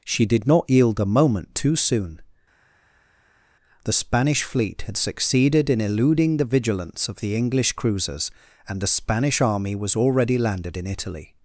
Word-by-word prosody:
She 115 - +1
did 115 +2 0
not 160 0 +4
yield 125 -4 +4
a 105 - +1
moment 110 - +1
too 145 +3 +1
soon. 100 - -1 1.6
The - - -3
Spanish 130 +3 +1
fleet 115 -7 -4
had - - -10
succeeded 140 +3 +2
in 115 -5 +2
eluding 155 +10 +2
the 145 - +1
vigilance 110 -9 -2
of - - -12
the 105 0 -4
English 120 +1 +1
cruisers, 95 - -3 0.4
and 95 -1 -7
the 100 - -3
Spanish 125 +8 0
army 100 -1 0
was 100 0 -2
already 125 +1 +2
landed 95 -7 -3
in 90 +1 -8
Italy. 95 -3 -9
115 Hz, 155 wpm, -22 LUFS, 100-130 Hz, 1.6 s, not